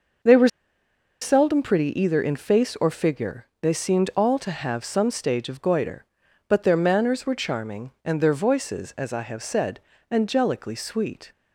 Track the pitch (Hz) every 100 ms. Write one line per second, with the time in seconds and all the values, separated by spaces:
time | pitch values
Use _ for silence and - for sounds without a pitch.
0 | _ _ 226 247 247 _ _ _ _ _
1 | _ _ - 269 294 294 262 180 147 -
2 | 185 160 147 143 - 208 247 - 127 -
3 | 165 139 104 117 _ _ 160 165 - 185
4 | 185 - 220 269 - 151 139 117 - 196
5 | 226 - 143 123 120 131 180 170 98 -
6 | _ _ _ _ _ 202 196 170 175 190
7 | 240 254 - 254 - 120 110 104 127 _
8 | 165 156 156 143 214 269 - 92 95 -
9 | 135 117 113 113 - 220 113 110 _ _
10 | _ 226 214 262 247 123 - 113 - 160
11 | 175 - - _ _